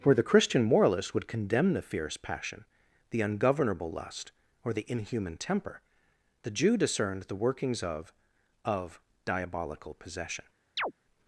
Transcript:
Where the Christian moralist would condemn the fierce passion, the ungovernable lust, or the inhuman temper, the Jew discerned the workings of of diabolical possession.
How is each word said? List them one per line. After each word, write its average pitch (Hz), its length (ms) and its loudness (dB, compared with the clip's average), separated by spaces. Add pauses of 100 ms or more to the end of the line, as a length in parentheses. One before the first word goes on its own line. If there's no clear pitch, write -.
Where 139 120 8
the 120 80 4
Christian 202 400 6
moralist 113 500 4
would - 140 -2
condemn 117 460 2
the 101 80 0
fierce 80 360 -6
passion, - 480 -8 (460)
the 117 100 -2
ungovernable 104 720 0
lust, - 420 -10 (320)
or 120 80 -2
the 107 160 -4
inhuman 104 480 -4
temper, - 460 -4 (600)
the 117 80 -6
Jew 160 280 2
discerned 98 460 -2
the 101 120 -8
workings 123 480 -2
of 80 300 -6 (520)
of 92 360 -4 (240)
diabolical 87 680 -4
possession. 85 500 -10 (840)